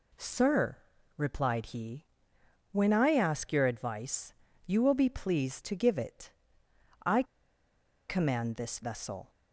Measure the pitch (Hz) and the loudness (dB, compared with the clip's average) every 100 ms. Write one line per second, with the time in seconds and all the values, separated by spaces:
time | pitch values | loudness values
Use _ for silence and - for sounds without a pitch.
0 | _ - - - 262 285 123 - _ _ | _ -14 -12 2 4 4 0 -4 _ _
1 | _ - 143 - 131 117 113 120 113 131 | _ -4 -4 0 0 0 -4 -10 -8 -12
2 | _ _ _ _ _ _ _ 202 202 214 | _ _ _ _ _ _ _ 0 4 4
3 | 277 302 170 151 - 147 131 117 123 107 | 4 4 2 -2 -2 2 2 0 -6 -6
4 | 120 - - _ _ _ - 202 262 269 | -8 -10 -10 _ _ _ -2 2 4 4
5 | 262 - 190 165 131 - - 180 240 165 | 2 0 -2 0 0 -6 -8 2 2 2
6 | - _ - _ _ _ _ _ _ _ | -8 _ -20 _ _ _ _ _ _ _
7 | - 220 262 _ _ _ _ _ _ _ | 0 0 0 _ _ _ _ _ _ _
8 | - 185 156 120 117 113 117 - 117 107 | -6 0 0 0 -2 -4 -8 -8 -8 -8
9 | - 95 - _ _ | -10 -10 -12 _ _